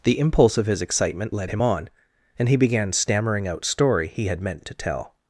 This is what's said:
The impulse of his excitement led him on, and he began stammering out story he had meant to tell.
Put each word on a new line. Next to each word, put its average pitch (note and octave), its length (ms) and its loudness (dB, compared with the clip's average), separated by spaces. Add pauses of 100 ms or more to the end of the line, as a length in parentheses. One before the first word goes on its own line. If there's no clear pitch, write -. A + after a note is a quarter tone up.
The B2 160 2
impulse C#3+ 380 4
of A2 80 0
his G2+ 160 0
excitement F2+ 540 -4
led F#2+ 180 -6
him A2 140 -2
on, G#2 280 0 (480)
and B2 100 0
he C3+ 80 6
began A2+ 360 2
stammering G#2 560 -2
out E2 180 -8
story G#2 420 0
he G#2+ 200 -6
had F2 140 -4
meant F#2 240 -6
to - 80 -12
tell. - 420 -8 (140)